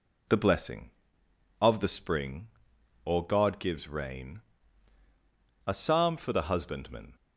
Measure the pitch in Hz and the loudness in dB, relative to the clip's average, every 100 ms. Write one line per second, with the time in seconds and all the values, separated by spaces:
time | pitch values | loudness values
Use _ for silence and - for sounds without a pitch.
0 | _ _ _ 110 107 82 - 53 - _ | _ _ _ 4 4 2 0 -10 -14 _
1 | _ _ _ _ _ _ 110 110 95 - | _ _ _ _ _ _ 4 4 -2 -2
2 | - 80 67 71 110 _ _ _ _ _ | -2 -4 -4 -10 -14 _ _ _ _ _
3 | - 85 85 104 104 95 95 78 76 73 | -2 -2 2 2 2 0 -4 -4 -6 -6
4 | 69 65 65 95 _ _ _ _ _ _ | -6 -10 -12 -16 _ _ _ _ _ _
5 | _ _ _ _ _ _ - 98 - 160 | _ _ _ _ _ _ -4 -2 2 4
6 | 170 160 - 98 80 90 76 71 - 57 | 2 0 -2 -2 0 -2 -2 -8 -8 -14
7 | 53 - _ | -16 -20 _